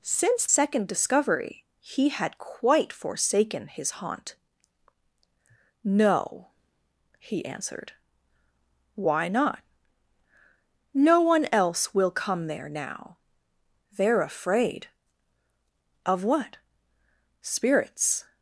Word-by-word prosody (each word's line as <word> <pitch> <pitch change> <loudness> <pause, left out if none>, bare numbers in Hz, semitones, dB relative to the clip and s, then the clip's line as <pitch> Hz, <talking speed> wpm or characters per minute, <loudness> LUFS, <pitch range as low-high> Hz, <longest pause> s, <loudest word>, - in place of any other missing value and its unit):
Since 470 +6 +1
second 285 -7 +3
discovery 260 +10 0
he 275 +1 0
had 275 - -5
quite - - +1
forsaken 215 - -1
his - - -4
haunt. - - -10 1.5
"No," 205 -1 +1 0.7
he - - -7
answered. - - -9 1.0
"Why 165 -4 0
not?" 260 +9 0 1.3
"No 320 +5 +6
one 330 -4 +4
else 180 -5 +2
will 190 -2 +3
come 180 -3 -4
there 150 -1 -9
now. 150 -2 -10 0.8
They're 210 +3 +2
afraid." 215 +7 -2 1.2
"Of 185 +1 0
what?" 295 +7 -1 0.8
"Spirits." - - +1
215 Hz, 85 wpm, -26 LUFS, 185-285 Hz, 1.5 s, No